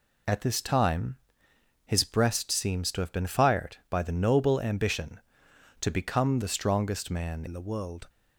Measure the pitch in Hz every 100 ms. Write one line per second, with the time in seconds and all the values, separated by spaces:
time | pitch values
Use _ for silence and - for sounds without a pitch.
0 | _ _ - 104 131 - - 135 101 85
1 | 120 131 _ _ _ _ _ _ _ 101
2 | - 110 117 - - - 101 92 90 -
3 | 87 92 90 - 135 107 - - _ 90
4 | 85 85 101 139 139 135 113 101 104 -
5 | 78 - _ _ _ _ - _ - 87
6 | - 127 135 131 104 - 104 101 104 98
7 | - 87 85 80 80 85 95 110 90 85
8 | - _ _